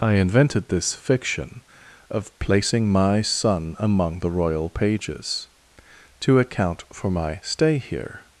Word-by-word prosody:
I 110 Hz, -2 st, +3 dB
invented 105 Hz, +3 st, +3 dB
this 90 Hz, -2 st, 0 dB
fiction -, -, -2 dB, 0.5 s
of -, -, -6 dB
placing 105 Hz, +2 st, +2 dB
my 95 Hz, +2 st, +4 dB
son 95 Hz, -7 st, 0 dB
among 90 Hz, -5 st, 0 dB
the, 85 Hz, -, -1 dB
royal 80 Hz, -2 st, -1 dB
pages 105 Hz, +2 st, -3 dB, 0.7 s
to 135 Hz, -1 st, +6 dB
account 100 Hz, -9 st, -1 dB
for 100 Hz, -, -5 dB
my 80 Hz, -1 st, -3 dB
stay 155 Hz, -1 st, +2 dB
here. 125 Hz, -, -8 dB
100 Hz, 130 wpm, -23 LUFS, 85-110 Hz, 0.7 s, to